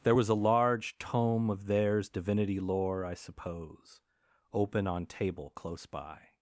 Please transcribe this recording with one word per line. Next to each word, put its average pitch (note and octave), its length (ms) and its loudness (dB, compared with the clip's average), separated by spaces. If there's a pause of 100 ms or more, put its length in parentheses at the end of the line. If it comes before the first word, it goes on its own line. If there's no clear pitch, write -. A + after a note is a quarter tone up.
There A#2 120 6
was A#2+ 160 4
a A2 60 6
large A#2 600 2
tome A2+ 520 0
of G2+ 180 -4
theirs G#2 420 2
divinity G2 520 0
lore, F#2+ 420 -2
I F2 120 -6
suppose, - 840 -14 (520)
open G#2 340 0
on F2 180 -2
table D#2 500 -4
close - 320 -10
by. D2+ 400 -12 (140)